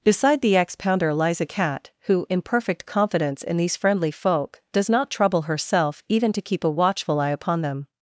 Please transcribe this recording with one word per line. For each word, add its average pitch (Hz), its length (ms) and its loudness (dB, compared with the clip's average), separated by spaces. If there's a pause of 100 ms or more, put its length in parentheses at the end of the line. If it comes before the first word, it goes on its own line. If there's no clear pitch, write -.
Beside 269 380 4
the 196 160 4
ex 180 180 0
pounder 180 380 0
lies 160 260 0
a 170 60 -2
cat, 147 460 -4 (140)
who, 185 260 0
in 185 120 0
perfect - 440 -4
confidence 160 560 -2
in 170 140 -4
these 170 200 0
friendly 190 360 0
folk, 165 500 -2 (120)
does 202 160 0
not 226 200 0
trouble 185 340 0
herself 156 680 -2
even 220 240 2
to 202 80 -4
keep - 240 -4
a 160 40 4
watchful 170 480 0
eye 143 120 0
upon 165 320 -2
them. 139 260 -6 (220)